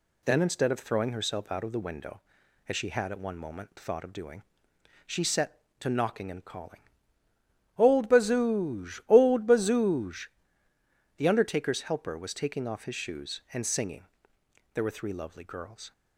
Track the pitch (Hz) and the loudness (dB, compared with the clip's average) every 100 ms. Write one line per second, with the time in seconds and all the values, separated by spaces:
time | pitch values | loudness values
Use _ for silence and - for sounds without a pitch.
0 | _ _ - 135 175 - 127 123 - 113 | _ _ 0 2 0 0 0 0 -2 0
1 | 120 120 104 104 101 92 113 117 90 76 | 0 -4 -6 -6 -6 -6 -4 -6 -6 -10
2 | 76 - _ _ _ _ - 101 101 113 | -12 -16 _ _ _ _ -8 -6 -6 -6
3 | 95 98 95 87 80 82 101 - - 82 | -6 -8 -8 -8 -10 -12 -16 -14 -8 -8
4 | 92 98 76 82 _ _ _ _ _ _ | -8 -12 -12 -14 _ _ _ _ _ _
5 | - - 165 - 147 _ _ _ 131 123 | -8 -4 -2 0 -2 _ _ _ -2 0
6 | 113 - 95 90 - 95 82 - _ _ | -2 -4 -10 -10 -14 -14 -14 -18 _ _
7 | _ _ _ _ _ _ _ - 240 269 | _ _ _ _ _ _ _ 4 6 6
8 | 214 247 208 247 240 214 165 110 87 - | 6 6 6 2 2 0 -2 -4 -8 -14
9 | - 220 262 254 214 240 196 240 214 151 | 8 10 10 4 4 4 6 2 2 0
10 | 98 - - _ _ _ _ _ _ _ | -2 -10 -16 _ _ _ _ _ _ _
11 | _ _ 151 208 175 156 - 123 - 156 | _ _ 2 4 2 0 0 -4 -4 -6
12 | - 80 90 - 143 - 123 110 - - | -4 -8 -8 -6 -4 -4 -6 -6 -8 -10
13 | - 76 71 - _ 123 113 - 104 82 | -8 -10 -10 -12 _ -6 -4 -4 -4 -8
14 | - _ _ _ _ _ _ - 110 - | -18 _ _ _ _ _ _ -4 -4 -4
15 | 107 90 80 - 85 90 85 113 - _ | -8 -8 -10 -12 -14 -12 -12 -14 -20 _
16 | _ | _